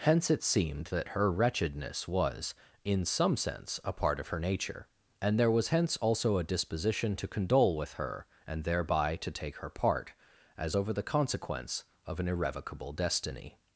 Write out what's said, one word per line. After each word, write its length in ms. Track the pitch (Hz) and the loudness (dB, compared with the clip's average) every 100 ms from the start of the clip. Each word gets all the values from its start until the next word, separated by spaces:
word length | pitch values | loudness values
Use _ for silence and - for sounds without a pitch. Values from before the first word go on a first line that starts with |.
Hence 300 | 151 165 - | 6 4 4
it 100 | 160 | 2
seemed 460 | - 110 80 71 82 | 4 2 2 -2 -2
that 220 | 87 - | -2 -2
her 220 | 98 101 | 2 2
wretchedness 760 | 87 120 - 82 71 65 - - | 4 2 2 -2 -2 -6 -8 -2
was 480 | 92 73 53 - - - _ | 0 0 -2 -8 -10 -20 _
in 220 | 101 98 | -2 0
some 320 | 90 - 180 139 | 0 2 2 2
sense 420 | - - - - | -2 -6 -10 -6
a 100 | - | -6
part 260 | - 78 71 | 0 0 0
of 100 | - | -2
her 100 | 85 | -2
nature, 500 | 87 98 - - - _ _ _ | 0 0 -2 -8 -12 _ _ _
and 180 | 104 110 | 2 4
there 120 | 117 | 6
was 180 | 113 - | 4 4
hence 300 | 165 170 - | 2 2 2
also 400 | 110 113 117 98 | 2 2 2 2
a 60 | |
disposition 720 | 82 92 - 80 101 107 110 98 | 2 -2 -2 0 0 2 -2 -2
to 120 | - | -2
condole 480 | - 92 131 110 78 | -2 2 4 4 2
with 180 | 73 | -4
her, 320 | - 67 50 - _ - | -4 -6 -6 -12 _ -8
and 160 | 80 | -4
thereby 540 | 80 87 85 80 76 82 | 0 0 2 2 2 -2
to 160 | - | -6
take 240 | - 78 - | -6 -8 -8
her 120 | - | -12
part, 440 | - 117 69 - - _ _ _ - | 0 0 0 -4 -18 _ _ _ -6
as 200 | 80 | -2
over 180 | 101 101 | 0 0
the 80 | 107 | -2
consequence 840 | - 147 135 - - 65 62 - - _ | 0 0 0 -2 -4 -6 -6 -10 -10 _
of 140 | - 82 | -8 -4
an 100 | 87 | -2
irrevocable 640 | 87 76 69 - 69 67 | 0 -2 -4 -10 -10 -8
destiny. 640 | 76 87 - - 65 - _ _ | -2 -2 -2 -4 -8 -12 _ _